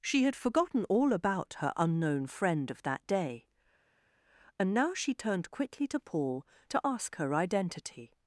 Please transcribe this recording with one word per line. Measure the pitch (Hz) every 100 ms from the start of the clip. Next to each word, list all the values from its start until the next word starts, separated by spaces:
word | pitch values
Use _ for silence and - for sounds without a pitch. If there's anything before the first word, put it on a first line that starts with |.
She | - 277
had | 262
forgotten | - 247 320 349 254
all | 185 208 277
about | 196 196 190 - -
her | 143 -
unknown | 170 165 160 143
friend | 135 - 190 160 127
of | 123
that | 143 131
day, | - 196 156 120 _ _ _ _ _ _ _ _ _ _ - -
and | 190
now | 214 311
she | 381 -
turned | 247 226 190 -
quickly | - 277 - 285
to | -
Paul | - 165 139 127 - _ _
to | -
ask | 277 247 - -
her | 143
identity. | 147 180 202 180 - - - 117 _